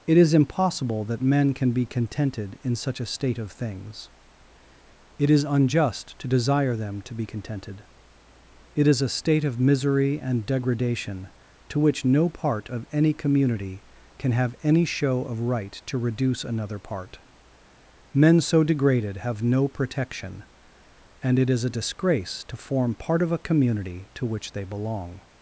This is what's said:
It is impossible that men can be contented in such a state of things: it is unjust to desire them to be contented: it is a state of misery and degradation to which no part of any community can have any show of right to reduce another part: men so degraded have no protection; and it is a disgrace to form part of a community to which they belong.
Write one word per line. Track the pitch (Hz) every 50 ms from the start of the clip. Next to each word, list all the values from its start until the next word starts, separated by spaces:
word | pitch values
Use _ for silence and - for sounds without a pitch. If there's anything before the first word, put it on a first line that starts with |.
| _
It | - 160
is | 170 175 151 160
impossible | 156 143 - - - 190 180 - - 135 120 110 107 107
that | 107 117 107
men | 127 131 139 143 143 139 131
can | - 135 127 113
be | 127 123
contented | - - 127 117 - - - 143 135 - 117 104 98 101 - -
in | 127 120
such | - - 135 123 -
a | 120
state | - - - - 131 117
of | 123 110 95
things: | - - 123 110 98 95 98 107 107 - - - - - _ - _ _ - - - - - - - - _ - - _ - _ - -
it | 143 143
is | 151 147 143
unjust | 143 147 139 139 127 143 165 156 120 95 - - - - -
to | -
desire | 127 127 127 113 135 139 143 139 131 120
them | 110 110 101 101 101
to | 98 - 117
be | 110 110
contented: | - - 107 98 - 110 95 - - 98 104 - _ - - _ _ _ - _ _ _ - - - - - - - -
it | 151 147
is | 147 143 117
a | 139 127
state | - - - 165 156 156 147
of | 143 120 117
misery | 127 135 143 131 135 143 139 139 139 139 143 -
and | - 131 127 117 104
degradation | - 135 131 123 127 123 110 123 120 120 - - - 98 92 95 - - _ - _ _ _ _ -
to | - 147
which | 151 151 147 - -
no | 127 131 147 165 170
part | - - - 147 117 107 - -
of | 127 117 120 -
any | - 147 151 156
community | 151 - - 147 143 139 139 123 117 98 98 95 95 101 - - - - - - - -
can | - 127
have | 117 120 127 120 123 -
any | - 151 156 165 175
show | - - - 147 135 127 127 -
of | - 117 113
right | 117 120 127 117 98 98 - - -
to | - - 123
reduce | 117 120 110 107 135 131 127 - -
another | 131 117 110 107 98 107 98
part: | - - 110 95 92 - - - - - - - _ - - _ - - _ _ - - _ - - - -
men | 135 151 160 170 170
so | 147 - 165 160
degraded | 156 151 160 143 135 143 131 123 107 101 95
have | 95 95 123 117 104
no | 113 120 123 131 139
protection; | 139 - - 135 123 - 143 127 - - - - 92 92 95 - - _ _ - - - - - - - - - - _ - -
and | 127 127 131
it | 131 123
is | 131 117 117
a | 123
disgrace | 110 117 104 - - - - 185 165 110 90 - - - -
to | - -
form | - - - 139 131 127 120 110
part | _ - - 165 170
of | 175 160
a | 170 160
community | - - 170 151 131 120 113 104 92 92 90 90 98 - _
to | - 127
which | 113 110 104 - -
they | - 101
belong. | 98 92 104 101 104 110 113 101 90 85 90 98 - _ _ _